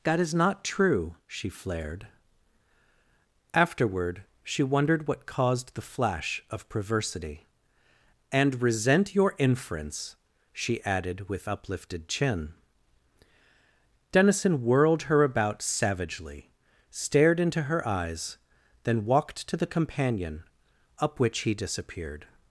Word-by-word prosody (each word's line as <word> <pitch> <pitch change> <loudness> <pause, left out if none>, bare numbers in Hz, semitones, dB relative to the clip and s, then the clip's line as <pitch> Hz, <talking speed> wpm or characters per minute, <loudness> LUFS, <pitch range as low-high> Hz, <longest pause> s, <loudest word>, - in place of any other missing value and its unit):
"That 160 +1 +2
is 175 -2 0
not 195 +4 +2
true!" 85 - +2
she - - -7
flared. 85 +3 -8 1.5
Afterward 105 - +1 0.2
she 150 - 0
wondered 145 +3 +2
what 145 - -3
caused 125 -1 -1
the - - -7
flash - - -3
of - - -10
perversity. 105 -7 -4 0.8
"And 135 -2 +3
resent 135 - +3
your 200 -1 +4
inference!" 85 - -2 0.4
she 115 -1 -3
added 95 0 -3
with 100 -2 -6
uplifted 85 -2 -8
chin. 85 - -1 1.6
Dennison 190 - +5
whirled 150 +6 +5
her 150 -2 +5
about 110 -7 +1
savagely, 85 -6 -3 0.4
stared 165 +4 +4
into 170 -2 +1
her 160 -2 -1
eyes, 85 -5 -4 0.5
then 115 -3 0
walked 140 +6 +1
to 190 - -3
the 175 - -1
companion, 120 - -2 0.5
up 150 0 -2
which 115 -2 +2
he 110 -2 0
disappeared. 80 -6 -7
120 Hz, 110 wpm, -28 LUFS, 90-155 Hz, 1.6 s, Dennison